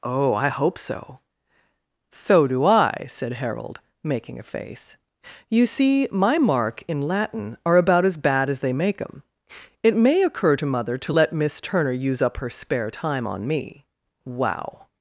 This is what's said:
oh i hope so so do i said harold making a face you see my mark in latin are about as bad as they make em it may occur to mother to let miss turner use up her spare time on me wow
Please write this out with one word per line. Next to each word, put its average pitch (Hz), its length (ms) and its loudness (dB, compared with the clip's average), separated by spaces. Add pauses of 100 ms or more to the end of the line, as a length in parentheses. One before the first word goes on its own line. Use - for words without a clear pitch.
oh 131 300 0
i 120 160 2
hope 139 280 0
so - 420 -10 (920)
so 165 360 4
do 131 180 0
i 196 420 4
said 120 260 -8
harold 117 460 -8 (240)
making 127 360 -4
a - 40 -14
face - 540 -12 (520)
you 233 160 4
see 269 460 2
my 208 280 2
mark 131 500 0
in 147 140 -4
latin 196 640 -6
are 170 100 4
about 180 300 4
as 180 120 0
bad 135 320 0
as 135 100 -4
they 131 120 -2
make 180 300 -2
em - 200 -12 (600)
it 214 140 4
may 269 260 4
occur 165 340 2
to 147 100 -4
mother 123 320 -2
to - 140 -6
let 160 220 2
miss 151 280 -2
turner 151 320 -2
use 131 300 -2
up 123 160 0
her 123 120 -6
spare 113 400 -6
time 131 380 -4
on 98 200 -6
me 147 380 -6 (400)
wow 123 600 -6 (140)